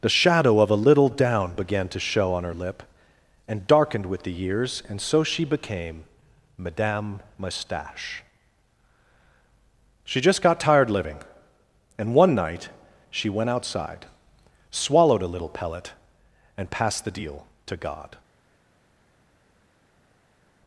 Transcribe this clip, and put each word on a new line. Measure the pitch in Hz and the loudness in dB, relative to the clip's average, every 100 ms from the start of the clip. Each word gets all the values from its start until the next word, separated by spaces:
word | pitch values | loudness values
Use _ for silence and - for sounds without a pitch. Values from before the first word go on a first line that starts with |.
The | 110 | 0
shadow | - 180 170 139 107 | 2 4 4 4 4
of | 104 | 4
a | 104 | 4
little | 120 147 139 | 6 6 4
down | 110 123 113 90 | 2 0 0 -2
began | 87 95 101 92 | -6 -4 -2 -2
to | 98 | -6
show | - 110 95 | -2 0 0
on | 90 | -2
her | 87 | -4
lip | 82 90 - - _ _ _ _ _ - | -8 -10 -10 -20 _ _ _ _ _ -10
and | 107 92 | -10 4
darkened | 151 151 110 92 | 4 4 -2 -6
with | 92 | -6
the | 92 | -6
years | 87 92 104 123 - - | -6 -4 -2 -4 -8 -10
and | 101 | -10
so | - 156 | 0 2
she | 156 - | 2 -2
became | 156 147 - 98 85 80 78 _ _ _ _ - | -2 -4 -4 -8 -8 -12 -18 _ _ _ _ -12
Madame | 87 82 107 104 104 98 - - | -10 -4 -2 -2 -6 -12 -16 -12
Moustache. | 95 - - 85 73 - - - _ _ _ _ _ _ _ _ _ _ _ _ _ _ _ _ _ _ | -10 -10 -8 -10 -10 -14 -14 -14 _ _ _ _ _ _ _ _ _ _ _ _ _ _ _ _ _ _
"She | - 131 | -6 2
just | 147 190 | 2 4
got | 175 165 | 2 4
tired | 151 147 120 | 6 6 6
living | 101 78 76 - - _ _ _ _ _ - | 2 -2 -10 -18 -20 _ _ _ _ _ -8
and | 110 | 2
one | 127 185 | 4 6
night | 120 80 85 - - - _ _ | 4 -2 -6 -14 -20 -20 _ _
she | - 107 | -6 -4
went | 101 117 | -2 -2
outside, | 123 - 98 78 82 - _ _ _ _ _ _ | -4 -4 -8 -8 -12 -20 _ _ _ _ _ _
swallowed | - - 151 165 110 | -8 2 4 6 4
a | 90 | 0
little | 87 82 | -6 -10
pellet | - 87 85 - - _ _ _ _ _ - | -8 -8 -8 -14 -20 _ _ _ _ _ -12
and | 95 | -8
passed | - 113 - | -2 -2 -2
the | - | -8
deal | 101 78 73 - _ - | -10 -10 -12 -18 _ -12
to | 87 | -10
God." | 80 76 73 - _ _ _ _ _ _ _ _ _ _ _ _ _ _ _ _ _ _ _ _ _ _ _ _ | -8 -10 -16 -20 _ _ _ _ _ _ _ _ _ _ _ _ _ _ _ _ _ _ _ _ _ _ _ _